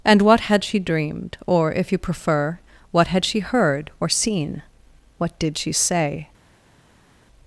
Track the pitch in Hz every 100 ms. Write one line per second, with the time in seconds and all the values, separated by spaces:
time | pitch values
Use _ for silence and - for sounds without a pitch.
0 | - 208 208 226 - 208 - 208 175 160
1 | 151 165 180 - - 180 156 - 180 185
2 | - 165 - 151 147 175 _ - _ 170
3 | 165 185 - 220 180 254 170 139 156 -
4 | 165 - 233 202 147 - - _ _ -
5 | _ _ 170 _ 160 147 160 156 - 175
6 | 147 156 151 _ _ _ _ _ _ _
7 | _ _ _ _